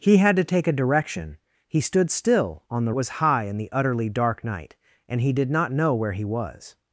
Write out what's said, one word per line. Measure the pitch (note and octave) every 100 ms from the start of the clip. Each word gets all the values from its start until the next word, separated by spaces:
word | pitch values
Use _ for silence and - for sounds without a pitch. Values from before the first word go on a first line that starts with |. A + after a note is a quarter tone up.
He | G3+ G3+
had | G3+ F#3+
to |
take | F3 F3+
a | E3
direction. | C#3 B2+ D3 - - D#2+ D2 _ _ _
He | D#3
stood | - - E3+
still | - A3+ A#3+ G2+ D2+ _
on | A#2+
the | A#2
was | A#2+ B2 -
high | D#3 C3 G2+
in | G#2
the | G#2+
utterly | C3+ C3+ A#2+ A2+
dark | G#2 A#2+ A2
night, | A#2 F#2+ D2 - _ _ _
and | B2
he | C3+
did | B2+ C3
not | D#3 D3
know | C#3 D#3+
where | A#2+ A2
he | F#2+
was. | G#2 A2+ F2+ - - _ _